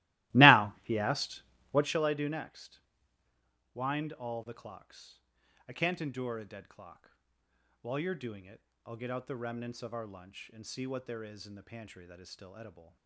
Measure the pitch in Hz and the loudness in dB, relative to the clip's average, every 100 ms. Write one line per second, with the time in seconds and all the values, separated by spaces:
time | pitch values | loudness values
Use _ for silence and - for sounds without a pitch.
0 | _ _ _ 117 139 117 104 - - 110 | _ _ _ 12 12 12 8 -8 -4 0
1 | 104 139 - - - _ _ 139 147 165 | 0 -2 -4 -12 -18 _ _ 0 2 0
2 | 151 147 147 156 123 - - - _ _ | 0 -2 -4 -6 -10 -16 -20 -20 _ _
3 | _ _ _ _ _ _ _ 120 131 147 | _ _ _ _ _ _ _ -6 -2 -2
4 | 151 147 120 117 117 117 110 92 - - | -4 -8 -8 -8 -8 -14 -16 -18 -20 -20
5 | - - _ _ _ _ - 123 170 175 | -20 -20 _ _ _ _ -18 -4 -4 -2
6 | 151 127 127 113 101 101 92 - 90 78 | -6 -6 -8 -8 -12 -16 -16 -20 -20 -20
7 | - _ _ _ _ _ _ _ 117 139 | -20 _ _ _ _ _ _ _ -8 -6
8 | 180 170 123 101 92 110 _ _ - 117 | -6 -6 -10 -12 -16 -20 _ _ -16 -10
9 | 123 127 123 127 120 120 120 120 117 117 | -6 -8 -8 -8 -6 -8 -10 -10 -10 -10
10 | 110 95 92 - - 113 107 - 131 131 | -10 -14 -18 -18 -18 -18 -14 -10 -8 -8
11 | 131 117 107 104 101 101 - 113 107 92 | -8 -10 -10 -14 -16 -16 -16 -16 -16 -18
12 | 87 87 90 - 95 101 113 82 82 82 | -20 -18 -18 -18 -18 -16 -18 -18 -20 _